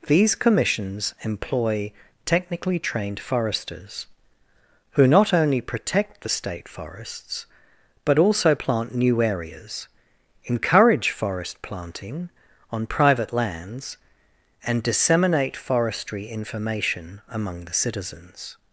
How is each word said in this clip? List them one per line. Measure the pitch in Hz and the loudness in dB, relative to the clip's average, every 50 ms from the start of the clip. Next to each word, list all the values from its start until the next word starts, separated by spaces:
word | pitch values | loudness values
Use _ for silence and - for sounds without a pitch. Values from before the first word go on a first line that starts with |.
| - | 2
These | - 147 175 214 214 - | 4 4 4 6 4 2
Commissions | - - 233 220 165 117 - - - 101 95 98 104 - - - _ - | 2 4 4 4 6 4 2 0 -2 -4 -6 -4 -4 -6 -6 -8 _ -4
employ | 110 107 95 - - - 127 117 113 107 107 104 104 _ - - _ _ _ _ | -4 -4 -4 -4 -2 -2 0 0 0 0 -2 -4 -6 _ -16 -20 _ _ _ _
technically | - 165 180 180 _ 180 170 - 185 185 170 | 0 0 0 0 _ -10 -4 -2 -2 -2 -2
trained | - - - 113 104 101 101 - | -4 -4 -4 -4 -4 -4 -6 -8
foresters | - - 131 123 113 110 104 - - - - 80 95 101 - - - - - _ _ _ _ _ _ _ _ _ _ _ _ _ _ _ _ | -4 -2 -2 0 0 -2 -2 -4 -6 -10 -14 -14 -14 -14 -14 -14 -14 -14 -20 _ _ _ _ _ _ _ _ _ _ _ _ _ _ _ _
who | - 135 | 6 6
not | 127 143 190 214 - | 8 8 6 6 6
only | - 170 156 151 139 123 | 4 2 4 4 2 0
protect | - - - 110 _ - - 190 208 - - _ | -2 -4 -8 -6 _ -2 0 0 -2 -2 -10 _
the | - - | -6 -6
State | - - - 98 87 85 - | -6 -4 -4 -6 -8 -8 -10
forests, | - - - 82 78 85 98 113 - - - - - - - - _ _ _ _ _ _ _ _ _ _ _ _ | -14 -12 -12 -12 -12 -12 -14 -12 -12 -14 -16 -12 -10 -10 -10 -10 _ _ _ _ _ _ _ _ _ _ _ _
but | - 143 | 2 4
also | 147 175 208 208 - - 165 | 6 6 4 4 4 4 4
plant | 147 - - - 120 113 117 - 117 | 4 4 0 -2 0 0 -2 -2 0
new | 123 123 123 120 113 | 2 4 4 4 4
areas, | 117 110 101 87 82 78 76 76 - - - - - _ _ _ _ _ _ _ _ _ _ _ _ | 2 2 0 -2 -6 -10 -12 -16 -16 -14 -14 -14 -14 _ _ _ _ _ _ _ _ _ _ _ _
encourage | - 120 117 - - 160 185 226 240 196 123 - - | -4 -4 -2 0 4 6 8 8 8 6 2 0 -4
forest | - - 110 101 95 90 87 - - _ | -4 -2 -4 -4 -2 -4 -6 -8 -10 _
planting | - - 104 90 87 85 85 - - 101 127 165 175 170 _ _ _ _ _ _ _ _ | -12 -10 -8 -8 -8 -10 -10 -10 -10 -8 -8 -8 -8 -10 _ _ _ _ _ _ _ _
on | - 110 110 | -4 -4 -4
private | - - - 147 143 135 120 110 - | -4 2 4 4 4 4 2 0 -2
lands | - 120 120 104 85 82 85 95 113 131 - - - _ _ _ _ _ _ _ _ _ _ _ _ _ - | -2 -2 -2 -2 -4 -8 -10 -10 -12 -12 -12 -12 -16 _ _ _ _ _ _ _ _ _ _ _ _ _ -4
and | 123 117 120 | -2 -2 0
disseminate | 110 120 110 - - - 165 170 185 180 170 147 135 131 - | 0 -2 0 0 2 2 4 4 4 2 2 0 0 -2 -6
forestry | - - - 131 120 117 113 104 - - - 110 101 101 | -12 -4 0 0 0 0 -2 -4 -8 -10 -8 -8 -8 -8
information | 117 117 110 107 - - 107 107 110 110 107 - - - 90 82 85 95 104 _ _ | -8 -8 -8 -8 -6 -6 -6 -4 -4 -4 -2 -2 -4 -4 -4 -8 -14 -16 -16 _ _
among | 117 110 107 95 87 85 87 | -6 -4 -4 -4 -6 -8 -10
the | 85 | -6
citizens. | - - - 123 110 104 90 - - 82 87 85 - - - - - _ _ _ | -4 -2 -2 -2 -4 -4 -8 -8 -12 -14 -18 -20 -18 -16 -16 -16 -16 _ _ _